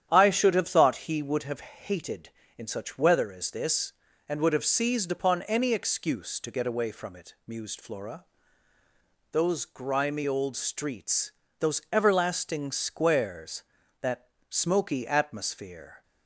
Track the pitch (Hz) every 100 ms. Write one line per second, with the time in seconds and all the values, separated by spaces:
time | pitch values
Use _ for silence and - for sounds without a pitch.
0 | _ 175 202 185 196 175 175 170 139 120
1 | - 156 143 147 139 143 - - - 196
2 | - 98 - _ _ - 113 117 - -
3 | 160 160 110 92 - 110 151 - - _
4 | _ _ - 147 160 151 - - 233 247
5 | 180 170 185 175 175 226 254 220 - -
6 | 165 117 - - - 123 123 117 113 -
7 | 101 90 - _ - 113 104 - - 101
8 | 104 160 _ _ _ _ _ _ _ _
9 | _ _ _ 156 175 156 - - 127 135
10 | 143 147 143 135 139 120 - - 147 107
11 | - - - _ _ _ 156 147 _ 214
12 | 208 185 175 170 - 156 139 - - -
13 | 160 151 104 87 80 - _ _ _ _
14 | 127 120 _ _ _ - 170 196 196 135
15 | 120 147 147 107 - - 95 85 71 -
16 | _ _